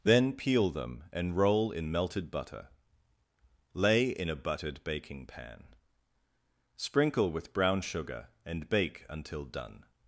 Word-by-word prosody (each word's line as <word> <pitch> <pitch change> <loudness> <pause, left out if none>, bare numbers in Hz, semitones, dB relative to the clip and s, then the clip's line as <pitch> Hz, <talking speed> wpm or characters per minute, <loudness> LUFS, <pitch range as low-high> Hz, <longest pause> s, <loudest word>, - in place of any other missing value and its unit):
Then 125 +4 +7
peel 125 -9 +3
them - - -8
and 90 +1 -3
roll 105 +3 +4
in 80 -4 -5
melted 85 +1 -2
butter, - - -8 1.0
lay 110 +7 +5
in 90 -8 -3
a 80 - -1
buttered 70 - -5
baking 70 -4 -6
pan. - - -15 1.1
Sprinkle 145 - +2
with 80 +1 -7
brown 95 0 +3
sugar - - -6 0.2
and 85 -2 -7
bake - - +1
until 75 0 -8
done. 65 - -11
90 Hz, 130 wpm, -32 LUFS, 80-110 Hz, 1.1 s, Then